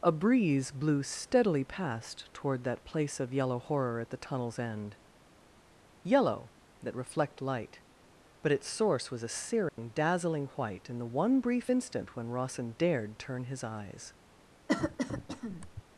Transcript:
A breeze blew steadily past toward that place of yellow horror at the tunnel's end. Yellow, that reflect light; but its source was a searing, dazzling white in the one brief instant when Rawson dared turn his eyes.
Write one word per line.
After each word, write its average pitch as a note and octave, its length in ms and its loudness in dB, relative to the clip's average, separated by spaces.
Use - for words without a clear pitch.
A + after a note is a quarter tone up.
A E3+ 80 8
breeze D#3+ 600 4
blew C#3+ 320 2
steadily F#3+ 600 4
past - 720 -6
toward C3 300 -2
that B2 220 -2
place D3+ 340 -2
of B2+ 120 -2
yellow B2+ 280 2
horror B2+ 400 0
at A#2 100 -6
the B2+ 80 -8
tunnel's B2 400 -4
end. G#2+ 400 -6
Yellow, F#3 460 4
that A2+ 140 -6
reflect C3+ 480 -2
light; C3 400 -4
but D3 100 4
its - 140 2
source F#3+ 440 2
was A#2 120 -6
a A#2 60 -6
searing, D#3 600 -2
dazzling D#3+ 580 2
white G#2+ 420 -6
in A#2+ 80 -6
the A#2+ 80 -4
one G3 340 4
brief A#3+ 300 0
instant - 480 -2
when A#2 120 -4
Rawson B2 440 -4
dared A2+ 460 0
turn B2+ 260 -6
his C3 180 -8
eyes. G#2+ 520 -10